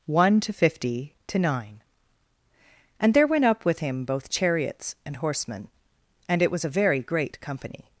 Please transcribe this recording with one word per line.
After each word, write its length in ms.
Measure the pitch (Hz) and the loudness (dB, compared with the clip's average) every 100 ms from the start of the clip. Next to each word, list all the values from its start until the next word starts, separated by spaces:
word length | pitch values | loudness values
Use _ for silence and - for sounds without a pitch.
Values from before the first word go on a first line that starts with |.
| - | 0
One 320 | 156 185 214 | 4 6 4
to 120 | - | 2
fifty 600 | - 160 - 123 120 143 _ - | 2 2 2 -4 -4 -8 _ -6
to 100 | 190 | -2
nine 420 | 170 127 104 107 _ _ _ _ _ _ _ _ _ _ _ _ | 0 -2 -8 -20 _ _ _ _ _ _ _ _ _ _ _ _
And 140 | 220 | 4
there 140 | 277 294 | 4 4
went 180 | 311 | 4
up 200 | 254 220 | 2 2
with 140 | 175 160 | 0 -2
him 240 | 151 131 | -4 -4
both 280 | 127 135 - | -4 -6 -4
chariots 640 | - 180 165 139 - - - | -2 0 0 -2 -6 -14 -14
and 120 | - 123 | -14 -6
horsemen: 500 | 151 143 - 101 104 _ _ _ _ _ - | -4 -4 -8 -10 -14 _ _ _ _ _ -4
and 140 | 175 | 0
it 80 | 175 | 0
was 160 | 170 | 0
a 40 | 156 | -4
very 340 | 160 202 135 | 0 0 0
great 360 | 120 165 143 - | -2 -4 -4 -8
company. 460 | - 135 - - _ _ | -10 -10 -10 -14 _ _